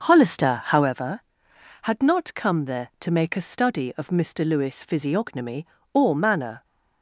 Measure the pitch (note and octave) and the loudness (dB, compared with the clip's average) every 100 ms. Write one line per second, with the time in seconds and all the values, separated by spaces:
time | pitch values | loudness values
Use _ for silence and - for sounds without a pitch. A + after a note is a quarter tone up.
0 | - E4+ G3 - C3+ A#2+ - D3+ C#3+ B2 | 8 6 6 2 0 0 2 2 2 -2
1 | C3 G#3 _ _ _ _ - - - A3+ | -6 -8 _ _ _ _ -20 -10 -6 0
2 | C4+ F4+ - - G#3+ E3 C3+ B2+ A#2+ _ | 2 2 -2 -4 0 0 -2 -6 -8 _
3 | - E3+ E3 G3 - - - D3+ B2+ - | -2 0 0 -4 -8 -2 -2 0 -6 -6
4 | C#3+ F3 E3 - D#3+ D#3 C3+ - - D#3+ | -2 -2 0 -2 -2 0 -2 -6 -6 -4
5 | C#3+ F3 A3+ C3+ A#2+ B2+ - _ _ C#4 | -2 -4 -4 -8 -8 -10 -14 _ _ 0
6 | B3+ D3 G#3+ F#3+ A#2+ A2+ _ _ _ _ | 2 2 0 0 -4 -12 _ _ _ _